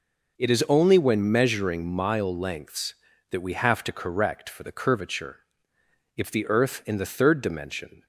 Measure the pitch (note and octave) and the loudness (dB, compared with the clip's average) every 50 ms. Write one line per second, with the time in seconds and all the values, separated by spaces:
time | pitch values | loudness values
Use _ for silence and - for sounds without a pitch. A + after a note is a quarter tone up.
0 | _ _ _ _ _ _ _ _ B2 A#2+ B2 A2+ D3 - C#3+ D3+ E3+ F#3+ F#3+ F#3 | _ _ _ _ _ _ _ _ 2 2 2 2 4 4 4 6 8 8 6 6
1 | D3 C3 A2 G#2 G2+ G#2 A2 A#2+ B2+ B2 A2+ G2+ G2 F#2 E2+ E2+ E2+ F2 F2+ F#2 | 6 4 2 4 2 2 4 4 4 2 2 -2 -2 -2 -2 -4 -4 -4 -4 -2
2 | F#2 G2+ A2+ A2 G2+ F#2 F2+ F2 F#2 F#2+ E2+ D2+ D2 - - - - - - _ | -2 -2 -2 -2 -2 -4 -4 -4 -6 -6 -6 -8 -12 -12 -10 -10 -10 -10 -12 _
3 | _ _ _ _ _ _ - F#2 F2+ F#2 F2 - - A#2+ A2+ - - - - - | _ _ _ _ _ _ -8 -6 -6 -6 -6 0 2 2 2 0 -2 -10 -10 -8
4 | - F2+ E2+ G2 G#2+ F2+ - - _ - - - - - _ - - C3+ B2+ G#2 | -8 -6 -2 -2 -2 -2 -2 -8 _ -20 -18 -16 -16 -16 _ -4 0 0 0 0
5 | F2+ - - - E2 C2+ - _ _ _ _ _ _ _ _ _ _ _ _ _ | -2 -8 -8 -10 -10 -12 -16 _ _ _ _ _ _ _ _ _ _ _ _ _
6 | _ _ _ - G#2 - - A2 G#2 - G#2+ A2+ C3 C3 - - _ - G#2+ G2 | _ _ _ -8 -8 -4 -4 -4 -2 2 2 2 2 0 -2 -10 _ -6 -4 -4
7 | F#2+ - - - B2+ D3 E3 C#3 A2+ F#2+ E2 D#2 C#2+ C#2 - - C#2+ - - - | -4 -8 -2 2 4 4 4 2 -2 -6 -6 -6 -10 -10 -12 -14 -14 -14 -20 -20
8 | _ | _